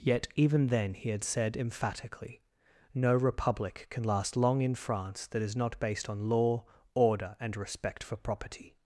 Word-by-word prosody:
Yet 120 -2 +3
even 150 -2 +5
then 110 -6 +1
he 115 - -6
had 105 -2 -2
said 110 0 0
emphatically: 115 -4 -5 0.5
"No 130 -2 +4
republic 125 -1 +1
can 120 - -4
last 105 -2 0
long 125 +2 +4
in 130 0 +2
France 105 -6 -4
that 115 -2 -2
is 105 -1 -4
not 120 -2 -2
based 105 -2 -2
on 105 0 -4
law, 115 +1 +3 0.3
order, 110 -3 +3
and 115 -3 -5
respect 100 -2 -6
for - - -7
property." - - -8
115 Hz, 170 wpm, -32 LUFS, 105-125 Hz, 0.5 s, even